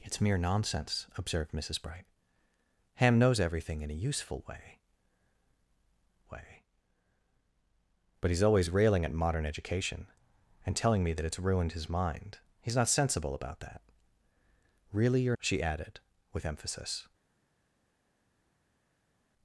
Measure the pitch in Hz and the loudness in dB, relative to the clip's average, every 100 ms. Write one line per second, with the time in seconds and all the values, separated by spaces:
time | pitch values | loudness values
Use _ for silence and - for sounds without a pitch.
0 | - - 104 95 87 101 107 80 - - | -10 0 2 2 2 0 0 -4 -4 -8
1 | - - 90 85 78 78 - 85 - 85 | -8 -10 -4 -2 -2 -6 -6 -8 -8 -14
2 | - _ _ _ _ _ _ _ _ - | -18 _ _ _ _ _ _ _ _ 2
3 | 123 117 127 117 85 82 - 78 76 76 | 6 8 6 4 0 0 -4 -6 -6 -4
4 | 120 - - - - - - - _ _ | -4 -4 -6 -10 -10 -16 -18 -20 _ _
5 | _ _ _ _ _ _ _ _ _ _ | _ _ _ _ _ _ _ _ _ _
6 | _ _ _ - - - _ _ _ _ | _ _ _ -18 -18 -20 _ _ _ _
7 | _ _ _ _ _ _ _ _ _ _ | _ _ _ _ _ _ _ _ _ _
8 | _ _ 90 85 107 104 85 95 110 98 | _ _ -2 4 6 6 4 4 4 4
9 | 80 78 82 82 76 - - 90 - - | 0 0 0 0 -4 -6 -6 -4 -4 -8
10 | - _ _ _ _ _ - 90 120 107 | -14 _ _ _ _ _ -6 0 2 4
11 | 87 80 80 - 92 92 85 82 82 87 | 2 0 -4 -2 0 2 0 -4 -4 -2
12 | 90 64 98 - _ _ - 123 120 - | -2 -4 -12 -20 _ _ -4 0 2 2
13 | 139 - 69 67 64 - - - _ _ | 0 -2 -4 -6 -8 -12 -14 -16 _ _
14 | _ _ _ _ _ _ _ _ _ 101 | _ _ _ _ _ _ _ _ _ 0
15 | 123 131 127 117 - 87 82 78 78 - | 2 4 2 0 0 0 0 -2 -8 -14
16 | _ _ _ 82 82 73 - - - - | _ _ _ -6 -6 -6 -8 -10 -10 -10
17 | - _ _ _ _ _ _ _ _ _ | -12 _ _ _ _ _ _ _ _ _
18 | _ _ _ _ _ _ _ _ _ _ | _ _ _ _ _ _ _ _ _ _
19 | _ _ _ _ | _ _ _ _